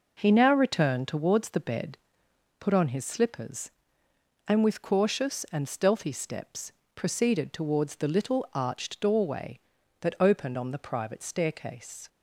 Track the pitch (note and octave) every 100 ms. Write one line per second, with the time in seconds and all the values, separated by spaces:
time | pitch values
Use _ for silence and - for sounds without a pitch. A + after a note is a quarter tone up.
0 | _ - G#3 G#3+ C4 C#4 C4 - D3 B2+
1 | B2+ D3+ E3 G#3+ - - C3+ A2+ - -
2 | _ _ _ _ _ _ - F#3+ D#3 C3+
3 | - - A#3 - A2+ - - _ _ _
4 | _ _ _ _ - G#3+ A3 - - G3
5 | G#3 - C4+ - - D#3 C#3 - F#3+ A3
6 | D3+ C3 - G#2+ - - - _ _ -
7 | F#3 - A#3+ G3 C3+ - D3+ D3+ D3+ -
8 | D3 F3 - C4 - C#3 B2+ - - -
9 | G#3 A3 F3+ B2+ - A#2+ _ _ _ _
10 | E3+ - F#3+ G3+ C3+ B2+ B2+ C#3 - B2
11 | A2 - - - D#3+ - A2 A#2+ - -
12 | - _